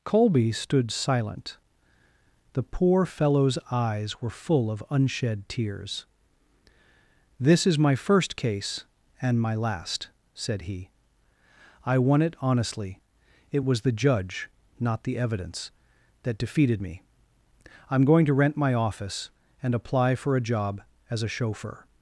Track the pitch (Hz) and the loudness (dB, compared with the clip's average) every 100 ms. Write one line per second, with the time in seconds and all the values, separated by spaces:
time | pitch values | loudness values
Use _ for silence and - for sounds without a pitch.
0 | - 208 240 143 113 110 - 139 117 - | 2 4 6 4 2 -2 0 0 0 -4
1 | - 127 104 95 - - _ _ _ _ | -2 -2 -2 -10 -14 -18 _ _ _ _
2 | _ _ _ _ _ - - - 180 185 | _ _ _ _ _ -6 -6 0 2 4
3 | 180 - 147 143 135 127 - 123 117 107 | 0 0 2 4 2 0 -4 -2 -2 -2
4 | 107 - 120 - - 156 110 107 - 143 | -6 -6 -8 -8 0 0 0 -4 -2 0
5 | 135 - 120 107 - - 107 98 98 - | 0 0 -4 -4 -6 -6 -4 -6 -10 -12
6 | - _ _ _ _ _ _ _ _ _ | -14 _ _ _ _ _ _ _ _ _
7 | _ _ _ _ 127 170 196 151 147 135 | _ _ _ _ 4 4 4 4 4 2
8 | - 196 - - 120 101 - - - _ | 2 2 2 -4 -4 -4 -6 -12 -14 _
9 | _ _ 127 120 113 110 113 92 90 - | _ _ 0 2 0 -2 -4 -6 -8 -10
10 | - _ _ - - 101 87 92 92 _ | -10 _ _ -12 -6 -6 -6 -10 -12 _
11 | _ _ _ _ _ _ - _ - 131 | _ _ _ _ _ _ -20 _ -2 2
12 | 127 143 165 - 131 123 107 - 98 95 | 4 4 2 -2 0 0 0 -6 -10 -12
13 | _ _ _ _ _ 143 131 120 135 107 | _ _ _ _ _ -2 0 0 0 2
14 | 139 113 92 - - _ _ _ 120 113 | 2 2 -2 -10 -14 _ _ _ -4 -2
15 | - 120 120 107 90 - - _ _ _ | -6 -4 -4 -4 -6 -10 -14 _ _ _
16 | _ _ 127 110 117 - 135 107 95 85 | _ _ -6 -4 -2 2 2 2 -4 -12
17 | _ _ _ _ _ _ - - - 131 | _ _ _ _ _ _ -20 -20 -2 2
18 | 135 165 156 135 143 147 139 123 113 - | 6 6 6 4 2 2 0 0 -2 -4
19 | 98 - - _ _ _ 127 120 - 131 | -10 -10 -12 _ _ _ -2 -2 0 0
20 | 127 131 143 131 113 113 101 101 - _ | 2 0 0 0 0 -2 -2 -6 -14 _
21 | _ 117 110 - 113 101 - - _ _ | _ -6 -4 -4 -4 -4 -10 -14 _ _